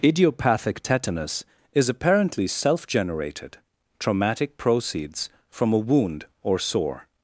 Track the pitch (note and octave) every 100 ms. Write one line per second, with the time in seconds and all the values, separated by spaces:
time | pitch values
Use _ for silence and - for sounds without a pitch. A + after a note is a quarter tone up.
0 | D3 D#3+ E3+ - B2+ A2 G#2+ - - B2+
1 | - E2+ D2+ - - _ _ D3 B2 B2
2 | E3 G3+ G3 - F#2+ - C#3 E3 - A#2
3 | F#2 D#2+ D2+ - C#2 - _ _ _ _
4 | - G2 G2+ A2+ C#3+ - B2 A#2+ - D#2+
5 | D2+ - - _ _ - A2+ A2 A2 C#3+
6 | G2 D2+ - _ G#2 F#2+ - G#2+ D2+ C2
7 | - _